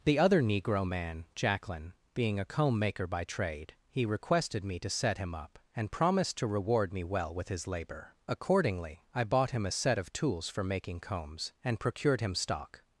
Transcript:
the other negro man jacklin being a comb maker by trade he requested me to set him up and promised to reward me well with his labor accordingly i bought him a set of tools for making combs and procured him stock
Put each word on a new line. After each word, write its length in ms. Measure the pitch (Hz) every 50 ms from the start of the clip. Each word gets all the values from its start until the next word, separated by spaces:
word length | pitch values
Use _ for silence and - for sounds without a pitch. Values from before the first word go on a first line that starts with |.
| _
the 140 | 156 147
other 240 | 135 170 190 202 170
negro 460 | 131 107 104 101 - - 104 98 98
man 380 | 90 90 90 85 85 80 82 80 _ _
jacklin 580 | - - 110 101 95 - - 87 78 78 87 - _ _ _ _
being 240 | 127 120 110 101 98
a 60 | 98
comb 340 | _ - - 151 139 117 104
maker 260 | 107 104 - - 95
by 180 | 85 92 85 87
trade 500 | - - - 101 82 78 73 78 - - _ _
he 180 | _ _ 135 120
requested 580 | 107 107 101 - - 170 170 151 - - 107 90
me 160 | 98 90 85
to 100 | - 98
set 300 | - - - 113 95 92
him 160 | 98 87 85
up 240 | 80 76 - _ - _ _ _
and 160 | 120 110 104
promised 460 | - - 165 175 190 190 175 - -
to 100 | - 135
reward 440 | 110 101 104 92 101 120 113 101 87
me 120 | 95 95 85
well 320 | 87 98 95 85 80 85
with 140 | 90 87 -
his 180 | 101 85 -
labor 480 | 95 92 85 80 - 80 - - - _ _ _
accordingly 760 | - 123 _ - - 185 196 165 117 95 87 85 80 78 - _ _ -
i 120 | 123 120
bought 260 | 101 131 131 131 127
him 140 | - 117 101
a 60 | 92
set 280 | - - - 139 117 101
of 120 | 90 -
tools 380 | - - 165 143 95 82 - -
for 140 | - - 95
making 380 | 92 98 92 - - 87 85
combs 520 | - - 104 87 78 76 78 80 - - _ _ -
and 160 | 127 117 -
procured 420 | - 123 - - - 151 135 113
him 120 | 117 98 90
stock 500 | - - - 92 73 - - - - _ _ _ _